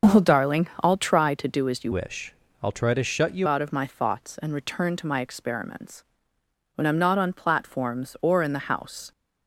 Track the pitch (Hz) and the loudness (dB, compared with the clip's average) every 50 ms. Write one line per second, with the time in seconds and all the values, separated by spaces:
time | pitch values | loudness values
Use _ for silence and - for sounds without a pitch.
0 | - 202 196 220 170 - 151 139 135 143 147 160 175 - - - - 170 190 190 | 8 8 8 8 8 8 6 6 4 2 2 2 0 0 -2 0 2 2 2 2
1 | - - - 165 156 147 143 - - 131 - 143 131 131 127 - - 113 104 90 | 2 2 4 4 4 2 0 -2 -4 -4 -2 0 0 0 -2 -4 -4 -4 -4 -4
2 | - - - - - - _ _ _ _ _ _ - 101 - - 117 117 120 135 | -4 -6 -12 -12 -14 -14 _ _ _ _ _ _ -6 -6 -2 0 0 0 2 0
3 | 123 - - - 156 170 - 185 190 151 147 139 147 147 147 135 135 135 - _ | -2 -4 0 0 0 -2 0 -2 0 0 0 0 -2 -4 -4 -4 -4 -6 -4 _
4 | 123 110 101 110 _ - - - - 156 147 143 - - - - 175 175 175 170 | -2 -2 -2 -2 _ -18 -14 -10 -8 -6 -6 -6 -6 -8 -4 -2 -2 -2 -2 -4
5 | - 151 139 131 127 - - - _ - 120 113 - - - - - - - - | -4 -4 -4 -4 -4 -6 -10 -10 _ -6 -6 -6 -8 -10 -12 -14 -16 -16 -18 -20
6 | _ _ _ _ _ _ _ _ _ _ _ _ _ _ _ - 151 151 151 165 | _ _ _ _ _ _ _ _ _ _ _ _ _ _ _ -2 0 0 2 2
7 | 175 180 190 202 190 180 180 - - 170 160 156 - - - 135 127 123 120 127 | 2 2 2 2 0 -2 -4 -4 0 0 0 0 -2 -6 -6 -4 -4 -4 -4 -6
8 | 131 - - - - 165 180 180 160 147 143 139 - - 127 - - - - - | -8 -10 -8 -2 0 2 2 2 2 0 -4 -6 -4 -4 -4 -4 -6 -14 -16 -16
9 | - - _ _ _ _ _ _ _ | -16 -18 _ _ _ _ _ _ _